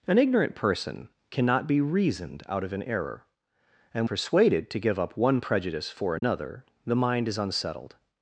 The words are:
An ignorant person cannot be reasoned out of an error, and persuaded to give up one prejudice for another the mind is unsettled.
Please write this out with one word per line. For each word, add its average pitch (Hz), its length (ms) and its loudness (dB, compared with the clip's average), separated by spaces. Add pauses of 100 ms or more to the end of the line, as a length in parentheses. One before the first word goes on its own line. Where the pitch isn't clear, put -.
An 185 100 4
ignorant 254 380 4
person - 540 -2 (200)
cannot 127 380 2
be 143 120 2
reasoned 131 720 -2
out 95 140 -2
of 95 100 -6
an 98 100 -4
error, 80 420 -4 (680)
and 117 140 0
persuaded 117 680 2
to 107 100 -4
give 101 180 0
up 87 180 -2
one 127 240 2
prejudice 90 500 -2
for 87 260 -2
another 87 520 -4 (200)
the 117 100 0
mind 123 340 0
is 104 100 -4
unsettled. 87 580 -6 (240)